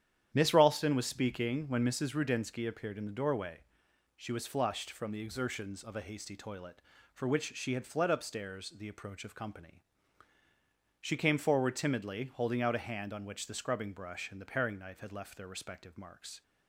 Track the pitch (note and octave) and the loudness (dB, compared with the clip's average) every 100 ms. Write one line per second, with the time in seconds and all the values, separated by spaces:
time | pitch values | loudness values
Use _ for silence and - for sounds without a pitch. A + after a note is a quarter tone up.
0 | _ _ _ C3 D3 E3 D3+ C#3+ D3+ C3+ | _ _ _ 4 8 10 10 8 2 2
1 | - - B2 A#2+ A#2 C3 D3 A#2+ A#2+ B2 | 2 2 2 2 0 0 0 4 4 2
2 | C#3+ C#3+ C#3 A#2+ G#2 - A2+ A2 A2 G2+ | 0 0 2 2 0 -4 -4 -4 -8 -4
3 | G#2 G#2 C#3+ B2+ F2+ E2 _ _ _ _ | -6 0 2 2 -2 -8 _ _ _ _
4 | _ _ - A#2 - C#3+ A#2 G2+ - - | _ _ -4 -4 -2 2 2 0 -8 -6
5 | A2+ G#2+ A2 B2+ B2 - G2+ G2 A#2 G#2+ | -4 -4 -6 -2 -2 -2 -6 -8 -6 -8
6 | G2+ G#2+ - G2 A2 G2 F2+ - _ - | -8 -10 -10 -10 -8 -8 -10 -14 _ -20
7 | - - C3 D3+ - - - B2+ - D3+ | -20 -4 2 2 0 -6 -2 -2 -2 0
8 | F3 D#3 - A2+ G2 F#2+ - G2+ G#2 - | 2 2 0 -6 -6 -8 -12 -10 -10 -8
9 | G#2 G2 G#2 - A2 G2 E2 - _ _ | -10 -10 -12 -8 -8 -8 -16 -20 _ _
10 | _ _ - _ _ _ _ _ _ _ | _ _ -20 _ _ _ _ _ _ _
11 | - D#3+ D#3 D3 D#3 C#3 B2+ B2+ D3+ B2 | -4 2 4 4 6 6 4 2 0 0
12 | G2+ G2 C3 - A#2+ A#2+ A#2+ A#2 A#2 G#2+ | -2 -4 -6 -2 0 2 2 0 -2 -6
13 | G2+ G#2 G2+ G#2 - G#2 - A#2 G#2 F#2+ | -6 -6 -8 -8 -8 -6 -2 -2 -2 -8
14 | F2+ F2+ - F#2+ F#2+ C3+ A#2+ G2 F#2+ F#2 | -10 -8 -10 -10 -4 0 0 -2 -10 -12
15 | G#2+ G2+ G2 - F#2+ F#2+ - F#2 F#2 F2 | -10 -10 -10 -12 -12 -10 -10 -12 -14 -14
16 | F#2 - - - _ _ | -14 -14 -16 -16 _ _